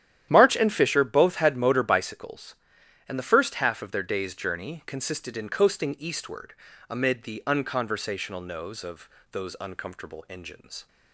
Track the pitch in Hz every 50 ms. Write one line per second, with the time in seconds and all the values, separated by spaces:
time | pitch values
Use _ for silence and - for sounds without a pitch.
0 | _ _ _ _ _ _ 147 180 247 247 - - 226 214 - - 143 - - 143
1 | 135 117 - 139 170 185 - - 160 151 135 123 123 127 135 131 120 107 98 92
2 | - - - _ 87 - - - - - - _ _ _ _ _ _ _ _ _
3 | _ - 135 131 123 - 226 262 269 - - - 135 120 110 - 110 98 - 101
4 | 92 - 107 98 98 92 90 - - 92 87 85 92 127 170 156 _ - - 135
5 | - - 156 - - 127 110 113 107 104 - - 202 196 - - 170 139 143 _
6 | 151 170 160 - - - - - - - - _ - - - - - _ 117 123
7 | 131 131 127 117 110 117 107 110 - 143 143 143 131 - - 127 117 104 107 101
8 | - - 101 92 - - 101 90 90 90 87 80 85 95 113 107 - 87 85 -
9 | - _ _ - _ _ - 101 95 90 - - 98 95 92 - - 95 90 -
10 | - 80 80 80 - _ 92 92 87 - - - - - - - - _ _ _
11 | _ _